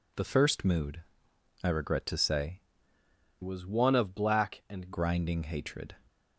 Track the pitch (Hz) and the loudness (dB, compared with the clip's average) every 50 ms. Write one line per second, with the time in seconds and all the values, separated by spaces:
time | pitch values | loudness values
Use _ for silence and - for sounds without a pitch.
0 | _ _ _ - 95 - - 135 143 147 - - - 95 87 82 73 71 73 82 | _ _ _ -6 -6 2 4 4 4 4 2 2 2 2 2 2 0 -4 -8 -12
1 | - _ _ _ _ _ _ _ _ _ _ _ - 90 80 78 73 - 82 69 | -16 _ _ _ _ _ _ _ _ _ _ _ -2 0 0 0 0 0 -2 -2
2 | - - 85 - - - 76 73 71 80 90 - _ _ _ _ _ _ _ _ | -2 -4 -2 0 0 0 2 0 -2 -4 -6 -12 _ _ _ _ _ _ _ _
3 | _ _ _ _ _ _ _ _ 92 92 95 92 90 95 104 113 123 131 135 127 | _ _ _ _ _ _ _ _ -8 -8 -6 -6 -6 -4 0 4 4 6 4 4
4 | 110 92 95 104 104 107 107 110 104 - - - _ _ 92 92 90 90 92 - | 2 0 -2 -2 0 2 4 2 2 0 -4 -18 _ _ -10 -10 -10 -8 -4 0
5 | 85 85 87 87 85 82 85 85 78 73 80 73 - - - - - - - - | 0 2 2 2 0 0 -2 -2 -2 -2 -4 -6 -6 -6 -10 -10 -12 -12 -12 -20
6 | _ _ _ _ _ _ _ | _ _ _ _ _ _ _